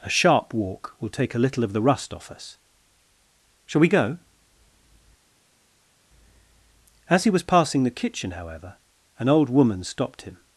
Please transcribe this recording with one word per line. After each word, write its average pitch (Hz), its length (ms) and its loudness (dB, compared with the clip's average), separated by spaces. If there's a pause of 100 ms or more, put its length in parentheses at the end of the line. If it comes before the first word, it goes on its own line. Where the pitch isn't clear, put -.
A - 60 -12
sharp - 440 2
walk 101 460 -6
will 110 100 -8
take - 260 -4
a 117 40 -2
little 123 240 0
of 101 100 -4
the 107 80 -2
rust 127 320 0
off - 180 -18
us. - 260 -20 (1080)
Shall - 160 0
we 175 60 6
go?' 160 300 0 (3000)
As 180 140 2
he 233 60 2
was 185 140 0
passing 151 400 2
the 123 80 0
kitchen, 226 400 -8
however, 85 460 -14 (420)
an 117 100 0
old 151 200 4
woman 120 340 4
stopped - 400 -8
him. - 160 -18 (160)